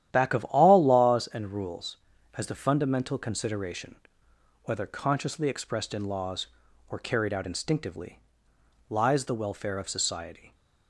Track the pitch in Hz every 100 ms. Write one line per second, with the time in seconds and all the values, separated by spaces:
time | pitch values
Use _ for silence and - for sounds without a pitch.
0 | _ 127 131 - - 139 170 196 139 123
1 | 123 120 - 120 101 101 92 85 - -
2 | _ _ _ - 104 - - 143 143 131
3 | 127 135 - 98 110 104 95 - - -
4 | _ _ _ _ _ _ - 110 95 -
5 | 139 139 143 - 147 123 - 113 - 107
6 | 101 98 92 92 - _ _ _ _ 101
7 | - 120 107 98 95 85 - 156 98 92
8 | 87 - _ _ _ _ _ _ _ 107
9 | 117 143 123 117 107 98 104 98 95 98
10 | - 87 82 82 - _ _ _